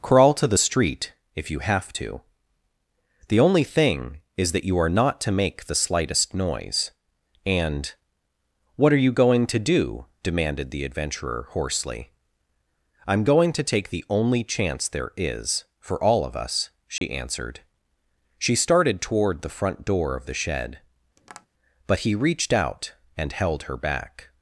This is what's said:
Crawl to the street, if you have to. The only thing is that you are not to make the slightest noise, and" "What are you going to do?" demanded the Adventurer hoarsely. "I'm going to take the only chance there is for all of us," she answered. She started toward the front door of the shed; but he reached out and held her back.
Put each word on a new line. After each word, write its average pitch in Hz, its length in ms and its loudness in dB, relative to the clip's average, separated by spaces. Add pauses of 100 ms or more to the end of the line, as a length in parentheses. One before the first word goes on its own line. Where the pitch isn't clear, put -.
Crawl 131 340 8
to 143 120 0
the 107 100 4
street, - 560 0 (240)
if - 140 -6
you 76 80 -4
have 95 360 -2
to. 52 280 -8 (1080)
The 110 100 6
only 170 240 6
thing 73 540 0 (180)
is 87 160 0
that 95 120 -2
you 92 140 2
are 82 120 4
not 120 320 2
to 107 100 0
make 95 340 0
the - 80 -6
slightest - 640 -2
noise, 67 560 -4 (520)
and" 80 480 -2 (840)
"What 147 160 4
are 139 120 4
you 131 80 4
going 123 360 4
to 117 100 -2
do?" 98 480 0 (160)
demanded 76 480 -2
the 69 140 -6
Adventurer 67 680 -6
hoarsely. 64 600 -6 (960)
"I'm 101 160 2
going 151 320 4
to 151 80 -2
take 107 260 -2
the 87 220 -6
only 117 340 2
chance 82 420 -2
there 65 300 -6
is 60 480 -4 (160)
for - 240 -6
all 104 220 2
of 65 100 -10
us," - 320 -6 (180)
she - 240 -6
answered. 62 500 -8 (800)
She - 160 0
started 147 460 2
toward 104 400 -2
the 76 160 -10
front - 300 -4
door 82 280 0
of 65 120 -8
the 73 80 -10
shed; 64 460 -6 (1080)
but 95 120 2
he 107 140 0
reached 151 380 0
out 82 400 -2 (240)
and 76 160 -4
held 82 320 -2
her 65 120 -8
back. - 520 -6 (140)